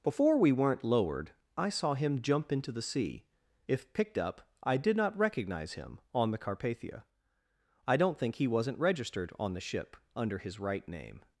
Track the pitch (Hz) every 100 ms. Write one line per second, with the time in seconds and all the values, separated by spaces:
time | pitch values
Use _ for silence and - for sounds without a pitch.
0 | 147 - 294 302 165 131 135 131 113 120
1 | 87 67 82 _ _ - 190 - 156 139
2 | 147 139 117 143 151 139 135 117 - 143
3 | 90 58 _ _ _ _ - 131 - -
4 | 208 101 87 - - _ - 131 214 220
5 | 208 208 214 135 95 85 78 - 65 58
6 | _ 123 113 110 - 98 123 117 - 113
7 | - _ _ _ _ _ _ _ - 135
8 | 180 151 120 - 135 113 117 123 170 170
9 | 117 101 87 - 101 90 - 95 - -
10 | _ 117 113 95 98 101 98 98 - 85
11 | 55 52 _ _